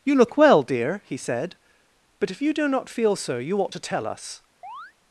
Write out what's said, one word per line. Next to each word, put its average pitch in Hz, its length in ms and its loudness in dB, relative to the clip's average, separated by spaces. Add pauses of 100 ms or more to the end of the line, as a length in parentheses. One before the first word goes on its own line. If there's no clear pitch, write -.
"You 285 120 2
look 254 200 4
well, 262 280 8
dear," 135 420 -2
he 143 120 -8
said. 135 400 -6 (600)
"But 196 120 -2
if 190 100 -10
you 302 120 0
do 302 140 -2
not 269 220 -2
feel 214 260 0
so 139 220 -6
you 160 220 -4
ought 190 140 -4
to 165 100 -12
tell 131 260 -6
us. - 340 -12 (720)